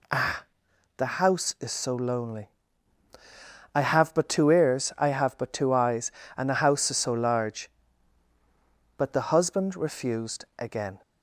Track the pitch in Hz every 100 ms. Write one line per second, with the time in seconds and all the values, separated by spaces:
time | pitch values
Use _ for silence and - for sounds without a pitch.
0 | _ 135 - - - _ _ _ _ -
1 | 127 - 185 185 - - 123 - 135 123
2 | 123 123 117 110 101 _ _ _ _ _
3 | _ - - - - - - 147 127 160
4 | 160 - 151 - 151 175 147 127 - -
5 | 151 135 131 - 127 - 135 127 123 117
6 | - - - - 131 127 151 143 - 123
7 | - 117 120 117 110 - - _ _ _
8 | _ _ _ _ _ _ _ _ _ -
9 | 135 135 - 160 175 196 190 185 156 -
10 | 131 113 113 - - - 117 113 101 98
11 | _ _